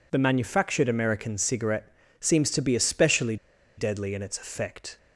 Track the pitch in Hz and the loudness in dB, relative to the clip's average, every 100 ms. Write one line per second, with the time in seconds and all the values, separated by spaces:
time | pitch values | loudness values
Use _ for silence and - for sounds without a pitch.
0 | _ 143 135 131 117 196 190 - 127 117 | _ 2 4 2 2 0 0 0 2 2
1 | 113 107 117 101 - 117 110 107 - _ | 0 0 -4 -4 -2 -2 -2 -4 -6 _
2 | _ _ - 160 143 - 131 117 - - | _ _ 2 2 2 0 0 0 0 2
3 | 160 - 120 110 _ _ _ - 107 104 | 2 4 0 -4 _ _ _ -6 -4 -2
4 | 101 101 98 - - - 95 - - - | -4 -6 -8 -10 -10 -8 -8 -8 -18 -18
5 | _ | _